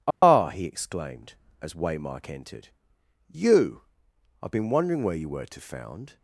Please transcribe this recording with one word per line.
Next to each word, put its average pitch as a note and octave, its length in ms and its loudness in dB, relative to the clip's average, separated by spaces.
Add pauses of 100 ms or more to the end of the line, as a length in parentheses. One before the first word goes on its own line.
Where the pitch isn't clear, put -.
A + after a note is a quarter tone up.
"Ah!" C#3 420 6
he F2+ 160 -6
exclaimed, C#2 680 -10 (260)
as D#2 140 -12
Waymark D2+ 520 -4
entered. C2+ 420 -14 (580)
"You! D#3+ 560 4 (580)
I've - 120 -8
been A2 180 -2
wondering D#3+ 340 0
where F2+ 120 0
you D#2 120 -6
were C#2 180 -6
to - 140 -18
found." C2+ 640 -14